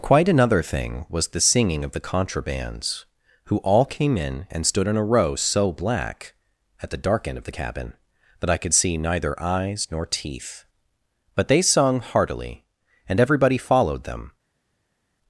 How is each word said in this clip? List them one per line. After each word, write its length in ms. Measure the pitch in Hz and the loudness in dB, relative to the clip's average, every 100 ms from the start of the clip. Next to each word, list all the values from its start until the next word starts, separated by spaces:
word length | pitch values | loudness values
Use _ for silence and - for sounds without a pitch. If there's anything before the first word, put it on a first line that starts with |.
Quite 260 | - 143 180 | 6 4 6
another 360 | 151 123 98 | 4 4 2
thing 420 | 76 71 58 60 - | 0 -6 -6 -10 -6
was 180 | 82 - | -4 -4
the 120 | 85 | 0
singing 460 | - 123 107 76 | 2 4 2 0
of 60 | 71 | -4
the 80 | 80 | -8
contrabands, 1040 | - 92 95 80 69 67 60 57 - - - _ _ _ | -2 -2 -2 -4 -4 -6 -6 -8 -8 -8 -14 _ _ _
who 120 | - 104 | -4 -2
all 280 | 95 104 | 4 4
came 320 | 139 - 147 110 | 4 0 0 0
in 300 | 71 67 95 | -2 -6 -8
and 160 | 82 80 | -2 0
stood 220 | 104 95 | 0 0
in 80 | 107 | 0
a 80 | |
row 320 | 107 120 76 69 | 2 2 2 -2
so 360 | - 104 101 | -2 0 0
black, 640 | 80 92 117 57 - - _ _ _ _ _ | 0 -4 -2 -6 -10 -18 _ _ _ _ _
at 80 | - | -10
the 80 | 65 | -4
dark 300 | - 110 - | 0 0 -2
end 100 | 62 | -8
of 60 | |
the 80 | - | -10
cabin, 460 | - 62 - 58 - _ _ _ _ | -8 -8 -6 -10 -14 _ _ _ _
that 120 | 87 | 0
I 80 | 82 | 0
could 160 | 87 | 2
see 240 | - 95 82 | 0 2 0
neither 420 | 80 87 78 69 | 0 0 -2 -2
eyes 460 | 85 92 95 101 - | -2 -2 -2 -6 -6
nor 140 | 80 | -6
teeth. 600 | 80 - 80 64 - - _ _ _ _ _ _ _ | -4 -6 -8 -10 -12 -18 _ _ _ _ _ _ _
But 140 | - 95 | -4 2
they 140 | 143 | 2
sung 380 | 190 - 135 127 | 4 4 2 0
heartily, 640 | - 113 85 62 60 57 _ _ _ _ - | 0 0 0 -4 -8 -12 _ _ _ _ -2
and 100 | - | 2
everybody 380 | 127 147 131 131 | 4 4 4 2
followed 460 | - 127 92 67 | 2 2 4 -2
them. 300 | - 58 57 _ _ _ _ _ _ _ _ _ | -8 -10 -12 _ _ _ _ _ _ _ _ _